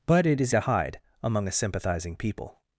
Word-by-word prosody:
But 170 +2 +6
it 150 -3 +4
is 125 -2 +2
to 110 -3 +5
hide 105 - 0 0.2
among 105 -3 0
a - - -6
sympathizing 90 -6 -2
people. 105 0 -7
105 Hz, 195 wpm, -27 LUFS, 95-130 Hz, 0.2 s, But